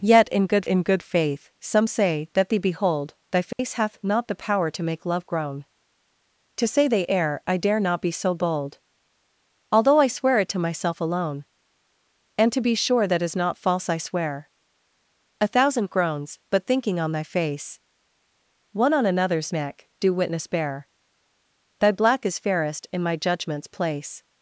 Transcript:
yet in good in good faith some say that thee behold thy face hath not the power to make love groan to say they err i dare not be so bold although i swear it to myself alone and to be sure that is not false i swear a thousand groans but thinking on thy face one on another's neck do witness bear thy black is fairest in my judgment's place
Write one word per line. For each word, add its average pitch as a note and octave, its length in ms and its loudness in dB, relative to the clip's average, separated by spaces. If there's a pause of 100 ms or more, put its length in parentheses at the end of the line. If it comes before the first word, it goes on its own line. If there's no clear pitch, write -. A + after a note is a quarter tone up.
yet A3+ 260 8
in G3 180 2
good G3+ 180 2
in F#3 200 2
good F#3+ 200 2
faith D3+ 480 -2 (100)
some A3 280 2
say D#3+ 460 0
that F#3+ 160 2
thee G#3 100 2
behold E3+ 560 -2 (160)
thy F3+ 100 2
face - 320 -6
hath G#3+ 300 -2
not G#3 240 -2
the G3+ 80 -4
power F#3+ 340 -2
to E3 140 -6
make E3 200 -4
love F3 220 -4
groan C#3+ 400 -6 (920)
to A3+ 100 0
say C#4+ 200 2
they G#3 200 0
err D#3+ 400 0
i F3+ 100 0
dare G#3 220 0
not F3 220 0
be E3+ 100 -2
so F3+ 240 -2
bold D#3 420 -4 (920)
although B3+ 280 6
i C#4 80 4
swear C4 320 2
it F#3 100 0
to F#3+ 100 -4
myself E3+ 420 -2
alone D#3+ 420 -4 (920)
and A3+ 160 4
to C4 80 0
be A#3 140 2
sure A#3 320 2
that F3 140 2
is E3+ 140 -4
not F3+ 220 -2
false F3+ 320 0
i E3 80 0
swear D3+ 520 -6 (920)
a G#3 60 2
thousand B3+ 420 2
groans D#3 480 -2 (140)
but G3 160 0
thinking A#3+ 320 0
on D#3+ 140 -2
thy D#3 100 -4
face D#3 560 -4 (960)
one B3+ 200 2
on B3+ 140 2
another's F3+ 440 0
neck D3 380 -8 (100)
do F#3+ 140 2
witness E3+ 320 -4
bear D3 420 -6 (920)
thy G#3 100 4
black A3+ 360 0
is - 120 -2
fairest D#3+ 540 -2
in F3+ 100 -4
my E3+ 140 0
judgment's D#3+ 520 -4
place D3+ 540 -6 (200)